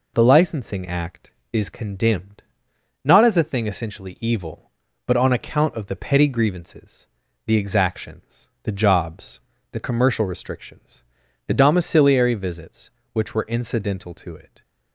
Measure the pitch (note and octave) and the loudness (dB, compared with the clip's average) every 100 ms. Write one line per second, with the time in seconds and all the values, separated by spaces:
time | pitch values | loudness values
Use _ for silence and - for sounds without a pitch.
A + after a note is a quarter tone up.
0 | _ - A#2 D3 F3+ D3 - G2 F2+ F2 | _ 2 6 6 4 -4 -6 -8 -6 -4
1 | E2+ _ _ _ _ A2 G2+ - G#2+ G2 | -6 _ _ _ _ -4 -4 -6 -8 -2
2 | A2+ F#2+ G2 - _ _ _ _ _ _ | 0 0 -6 -20 _ _ _ _ _ _
3 | C3 F#3 A#3 F3 D3+ B2+ A2 - A2 - | 4 6 6 2 0 -2 -4 -4 -8 -8
4 | F#2+ - A#2 A2+ E2+ D#2+ _ _ _ _ | -12 -6 -2 -2 -4 -12 _ _ _ _
5 | - A#2+ C3 B2 - D3+ D3+ A#2 G2+ F#2+ | -2 0 2 0 -2 -2 -2 -4 -8 -10
6 | - C#3 D3 A#2+ A2 F2+ E2+ - - - | -2 0 2 0 -2 -4 -14 -20 -20 -20
7 | _ _ _ _ - A2 G2 G2 F#2 - | _ _ _ _ 0 0 2 0 0 -4
8 | - E2 _ _ _ _ - G2+ G#2 F#2 | -16 -18 _ _ _ _ -8 0 4 2
9 | E2 E2 - - _ _ _ A#2 - A#2 | 0 -12 -20 -20 _ _ _ -10 -4 0
10 | B2+ - G2 F2+ - E2 - - _ - | 0 0 -4 -4 -10 -12 -12 -20 _ -20
11 | _ _ _ _ - A#2+ C#3 F3 - D#3+ | _ _ _ _ -4 4 4 4 2 4
12 | C#3+ C3 B2 A2+ F#2 E2 D#2+ - - _ | 4 4 2 0 -4 -6 -14 -20 -20 _
13 | _ A2+ G#2+ A2 - A#2+ B2 A#2 G2+ F#2+ | _ -4 -2 -4 -2 -4 -2 -2 -2 -4
14 | F2 E2 - D#2+ - _ _ _ _ | -8 -12 -12 -14 -18 _ _ _ _